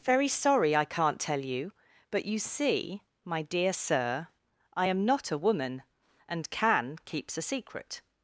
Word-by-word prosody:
'Very 260 +2 +4
sorry 270 - +4
I 150 - +5
can't 150 -1 0
tell 145 -3 -2
you; 135 +9 -5 0.4
but 200 -2 -1
you 215 +2 -2
see, 205 - 0 0.2
my 165 -3 -3
dear 180 +4 +1
sir, 130 -2 0 0.4
I 185 0 +1
am 190 +1 +1
not 270 +5 +2
a 155 - 0
woman, 135 - 0 0.4
and 165 -3 -5
can 160 - +2
keeps 150 -2 -6
a 160 - -4
secret. 265 +4 -5
170 Hz, 160 wpm, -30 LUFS, 150-215 Hz, 0.4 s, I